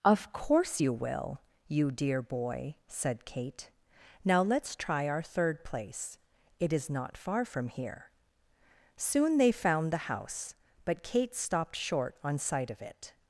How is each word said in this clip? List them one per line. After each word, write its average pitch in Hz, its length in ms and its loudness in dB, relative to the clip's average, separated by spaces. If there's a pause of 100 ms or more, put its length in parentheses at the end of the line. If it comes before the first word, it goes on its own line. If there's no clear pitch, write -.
"Of 202 300 4
course - 480 2
you 131 140 4
will, 123 480 -4 (260)
you 147 240 2
dear 131 300 0
boy," 123 540 -4 (120)
said - 380 -4
Kate. - 440 -8 (540)
"Now 185 180 6
let's 233 340 0
try 147 320 -2
our 147 140 -2
third 160 420 -2
place; - 540 -8 (400)
it 165 140 2
is 151 180 0
not 135 280 -4
far 220 280 -2
from 127 260 -4
here." - 420 -8 (880)
Soon 302 420 2
they 247 140 8
found 160 400 2
the 160 160 -4
house, - 460 -6 (300)
but 175 180 -2
Kate 240 320 0
stopped - 420 -4
short 135 460 -2
on 147 160 0
sight 131 320 -2
of 110 120 -10
it. - 320 -14 (160)